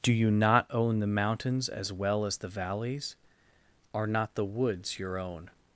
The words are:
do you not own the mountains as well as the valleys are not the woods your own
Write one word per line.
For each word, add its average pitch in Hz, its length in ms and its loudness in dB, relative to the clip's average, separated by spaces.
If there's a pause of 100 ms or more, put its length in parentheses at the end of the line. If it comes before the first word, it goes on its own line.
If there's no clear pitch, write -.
do 123 80 4
you 113 200 4
not 110 420 6
own 117 260 2
the 104 80 0
mountains 110 600 0
as 98 240 -6
well 101 320 0
as 101 120 -4
the 101 100 -8
valleys 104 680 -6 (760)
are 110 140 -2
not 110 280 0
the 107 100 0
woods 101 520 -2
your 92 220 -4
own 87 300 -8 (260)